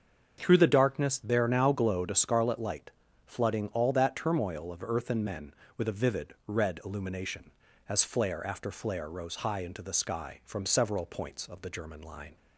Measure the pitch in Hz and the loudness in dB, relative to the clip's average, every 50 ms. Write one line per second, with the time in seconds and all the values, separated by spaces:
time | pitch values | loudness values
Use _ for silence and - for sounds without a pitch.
0 | _ _ _ _ _ _ _ - - - 175 170 175 139 143 135 135 139 - - | _ _ _ _ _ _ _ -6 6 6 8 8 8 8 8 6 6 4 2 0
1 | 143 139 - - - 107 120 120 120 117 123 127 131 139 143 131 120 113 95 90 | 0 0 -2 -4 -2 2 2 2 4 4 4 4 4 4 4 4 2 2 2 0
2 | 90 90 98 - - - 120 117 113 120 117 - 113 104 80 71 _ - _ _ | -2 0 0 0 2 2 2 2 2 2 0 -2 -4 -6 -6 -8 _ -20 _ _
3 | _ _ _ _ _ - - - 120 110 107 107 104 101 - 117 120 127 127 131 | _ _ _ _ _ -12 -2 0 2 2 2 0 -4 -2 0 0 2 2 4 4
4 | 131 131 - - - 160 170 151 110 95 82 76 82 87 85 85 92 110 117 120 | 2 2 0 -2 -2 0 0 2 0 -2 -4 -6 -6 -8 -8 -8 -4 -2 -2 -2
5 | 120 - 123 113 104 104 90 76 73 71 - _ - - _ - 113 110 98 98 | 0 0 -2 -2 -2 -2 -6 -8 -10 -14 -18 _ -20 -18 _ -2 -2 -2 0 2
6 | 120 127 104 85 73 - - _ _ - 104 113 107 95 85 - - 95 98 104 | 2 2 2 0 -6 -8 -16 _ _ -2 0 2 2 0 0 -4 -8 -6 -6 -4
7 | 95 95 92 92 95 - - - - - _ _ _ _ _ _ _ - 101 - | -4 -4 -4 -4 -6 -6 -8 -10 -14 -20 _ _ _ _ _ _ _ -4 -2 -2
8 | - - - 127 110 95 87 80 90 98 95 - - 104 95 - - 110 95 87 | -2 0 2 0 2 2 0 -4 -4 -6 -6 -6 -6 -8 -8 -4 -4 -4 -4 -2
9 | 76 76 82 90 85 85 - - - 110 104 98 90 87 87 - 92 95 92 - | -6 -6 -8 -8 -8 -8 -8 -4 -4 -4 -2 -2 -6 -6 -8 -10 -8 -4 -4 -4
10 | - - 92 82 78 67 - - _ - - 107 98 - - 135 120 104 104 95 | -2 -2 -4 -6 -6 -10 -14 -16 _ -8 -8 -6 -2 0 2 2 2 2 0 -4
11 | 85 - - - 87 73 - - - - 90 90 - 90 - - 78 80 80 78 | -4 -6 -8 -8 -8 -8 -10 -14 -14 -14 -14 -12 -10 -10 -8 -8 -10 -10 -12 -14
12 | 78 78 76 73 73 - - _ _ _ _ | -14 -14 -14 -14 -14 -16 -18 _ _ _ _